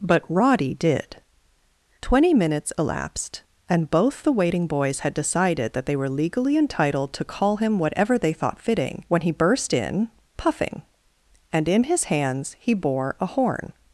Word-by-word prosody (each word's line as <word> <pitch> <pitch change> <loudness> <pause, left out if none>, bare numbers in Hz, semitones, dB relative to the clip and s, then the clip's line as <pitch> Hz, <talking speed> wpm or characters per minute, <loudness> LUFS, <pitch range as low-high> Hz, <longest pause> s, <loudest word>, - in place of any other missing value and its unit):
But 180 -4 +3
Roddy 190 - +3
did. 165 -1 -1 0.8
Twenty 295 +7 +4
minutes 155 - +2
elapsed, - - -4 0.3
and 165 -4 +1
both 175 - +2
the 310 - +4
waiting 180 -7 +1
boys 140 -3 -1
had 145 - -2
decided 160 -5 0
that 130 +1 -4
they 145 - -1
were 135 -1 -2
legally 175 - 0
entitled 145 - 0
to - - -5
call 205 +1 -1
him 220 -1 +1
whatever 195 +9 +2
they 160 -8 0
thought 160 - -4
fitting, 195 -5 -2
when 170 0 +3
he 170 -1 0
burst 175 - +2
in, 220 +6 -1 0.3
puffing; 330 -2 -2 0.7
and 160 -1 0
in 210 +7 +4
his 350 +5 +1
hands 140 -4 -2
he 240 - 0
bore 135 -8 -2
a - - 0
horn. 255 +7 -2
170 Hz, 165 wpm, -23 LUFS, 150-230 Hz, 0.8 s, Twenty